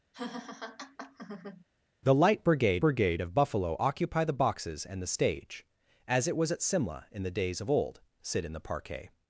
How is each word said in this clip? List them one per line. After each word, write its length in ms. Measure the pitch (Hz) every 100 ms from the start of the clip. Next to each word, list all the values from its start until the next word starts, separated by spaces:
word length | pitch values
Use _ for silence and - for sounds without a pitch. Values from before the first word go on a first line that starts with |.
| _ - 240 - - 220 220 - 269 - 262 - 196 196 202 - _ _ _ _
The 100 | 135
"Light 300 | 135 180 220
Brigade 400 | 175 151 113 90
Brigade" 420 | 156 123 95 85
of 140 | 90
Buffalo 420 | 92 143 107 87 80
occupy 460 | 127 - 175 160
the 80 | 160
boxes 500 | 135 127 - - 76
and 160 | - 95
the 80 | 90
stage, 560 | - 127 73 - - _ _ _ _ -
"as 200 | 127 127
it 80 |
was 160 | 143 160
at 120 | -
Simla 420 | - 185 98 67 -
in 100 | 104
the 80 | 95
days 320 | 95 92 90
of 80 | 107
old," 320 | 143 69 - _ _
sit 220 | - 101
in 60 | 82
the 80 | 78
parquet. 520 | - 78 - 71 - _